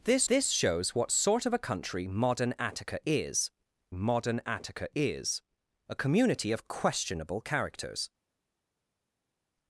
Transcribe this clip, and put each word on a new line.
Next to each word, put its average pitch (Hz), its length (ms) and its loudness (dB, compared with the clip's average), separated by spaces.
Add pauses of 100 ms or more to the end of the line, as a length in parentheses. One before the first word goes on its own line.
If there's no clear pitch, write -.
This 254 260 4
this 269 240 4
shows 90 440 2
what 120 160 0
sort 226 360 4
of 233 80 2
a 240 40 0
country 92 480 -4
modern 123 500 2
Attica - 480 -4
is 104 460 0 (400)
modern 117 520 0
Attica - 500 -6
is 90 480 -2 (460)
a 110 80 -8
community 147 560 2
of - 160 -4
questionable 90 720 -2
characters. 95 680 -4 (1600)